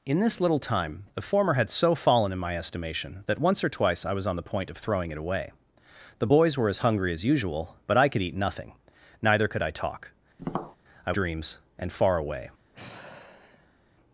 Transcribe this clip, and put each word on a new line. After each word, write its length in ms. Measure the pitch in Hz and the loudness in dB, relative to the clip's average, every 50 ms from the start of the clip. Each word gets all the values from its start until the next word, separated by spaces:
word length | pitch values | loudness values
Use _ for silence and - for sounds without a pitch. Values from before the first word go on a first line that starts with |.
| _ | _
In 160 | 139 139 175 | 0 2 2
this 220 | 214 233 - - | 4 2 2 2
little 160 | 180 175 160 | 2 2 2
time 460 | 139 - - 117 95 85 80 78 92 - - _ | 0 0 0 0 0 0 -2 -6 -12 -14 -12 _
the 80 | - | -10
former 320 | - - - 202 202 185 147 | -4 0 2 2 4 4 2
had 160 | 131 113 - | 2 2 2
so 240 | - - - 165 170 | 2 4 4 4 2
fallen 380 | - - 151 123 120 107 98 | 4 4 4 4 6 4 2
in 80 | 95 92 | -2 -2
my 180 | 90 87 87 | -4 -2 -2
estimation 680 | 85 82 - - 90 82 80 78 - - 69 90 92 - | -2 -4 -4 -6 -6 -6 -6 -6 -6 -8 -8 -12 -10 -4
that 100 | - 107 | -4 -2
once 260 | - 139 175 196 - - | 0 2 0 0 0 -2
or 60 | 147 | -4
twice 340 | - - 113 92 87 - - | 0 2 2 2 2 0 -2
I 100 | 85 98 | -2 -2
was 120 | 98 92 | -2 -2
on 100 | 101 90 | -2 -4
the 140 | 87 - - | -4 -6 -6
point 220 | - 98 92 - | -6 -6 -6 -6
of 60 | - | -10
throwing 340 | - - - 104 92 87 85 | -10 -4 -2 -2 -2 -2 -4
it 60 | 76 | -6
away. 340 | 76 78 87 95 90 73 - - _ _ _ _ _ _ _ - - - - - | -6 -4 -4 -4 -4 -6 -8 -14 _ _ _ _ _ _ _ -20 -20 -20 -20 -4
The 160 | _ 120 104 | _ 2 6
boys 260 | 135 151 165 165 139 | 6 6 6 6 4
were 120 | 135 117 104 | 2 2 2
as 160 | 95 - - | 2 2 2
hungry 280 | 120 110 101 92 90 85 | 2 2 2 0 0 -2
as 120 | 80 90 | 0 0
usual, 500 | 120 156 139 107 87 73 78 80 - - _ _ | 2 2 2 0 -2 -2 -4 -6 -6 -12 _ _
but 120 | - 104 | 2 4
I 100 | 120 139 | 4 4
could 140 | 143 - 110 | 4 2 -2
eat 140 | 92 85 69 | -2 -2 -2
nothing. 400 | 95 98 92 - - - 58 - _ _ _ _ _ - - - _ | -2 -4 -4 -4 -6 -14 -16 -20 _ _ _ _ _ -20 -20 -12 _
Neither 280 | - 110 107 104 107 101 | 2 2 4 4 2 0
could 140 | - 104 85 | 0 -2 -2
I 80 | 80 | -2
talk. 420 | 80 - - 76 73 - - - _ _ _ _ _ _ - - - - - - - _ _ _ - - - | -2 -4 -6 -6 -6 -8 -18 -20 _ _ _ _ _ _ -10 -6 -6 -6 -8 -10 -20 _ _ _ -20 -8 -6
I 80 | 90 | -2
dreams 460 | 90 101 92 87 80 80 78 - - - _ _ _ - | 0 0 0 -2 -2 -4 -6 -6 -8 -10 _ _ _ -10
and 140 | 90 87 | -10 -10
far 240 | - - 110 95 90 | 0 2 2 2 2
away. 320 | 82 76 73 73 65 60 - - _ _ _ _ - - - - - - - - - - - - - - - - _ _ _ _ _ _ _ _ _ _ _ | 2 -2 -4 -6 -8 -10 -14 -18 _ _ _ _ -18 -18 -16 -16 -16 -18 -18 -20 -20 -20 -20 -20 -20 -20 -20 -20 _ _ _ _ _ _ _ _ _ _ _